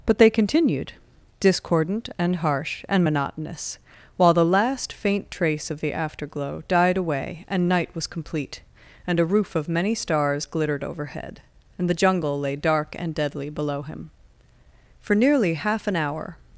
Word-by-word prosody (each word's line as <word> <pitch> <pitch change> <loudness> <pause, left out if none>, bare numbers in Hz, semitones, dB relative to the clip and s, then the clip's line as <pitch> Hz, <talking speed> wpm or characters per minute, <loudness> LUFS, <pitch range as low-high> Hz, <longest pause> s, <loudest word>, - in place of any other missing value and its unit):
But 225 -2 +3
they 225 -2 +10
continued, 225 +9 +2 0.5
discordant 190 +1 +2
and 175 +1 +1
harsh 150 -3 -2
and 190 -3 +4
monotonous, 155 +1 -3 0.4
while 175 -2 +7
the 170 0 +5
last 215 +9 +2
faint 200 -1 -2
trace 160 -2 -1
of 155 0 -7
the 150 -2 -2
afterglow 150 -2 -6
died 180 0 +4
away 165 0 -3
and 180 -2 +1
night 180 -2 +2
was 165 -2 -4
complete, 155 -3 -7 0.5
and 175 -1 +1
a 170 - +5
roof 205 +2 +1
of 160 0 -2
many 175 +7 +1
stars 150 -6 0
glittered 150 -3 -2
overhead, 145 -4 -9 0.4
and 180 0 -1
the 175 - +2
jungle 170 -6 +2
lay 140 -1 -2
dark 155 +1 0
and 165 -3 -5
deadly 145 -2 -3
below 145 -1 -4
him. 155 +2 -12 0.9
For 205 - +1
nearly 230 - +4
half 210 +7 -2
an 205 - 0
hour 155 - -4
165 Hz, 160 wpm, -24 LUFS, 150-190 Hz, 0.9 s, they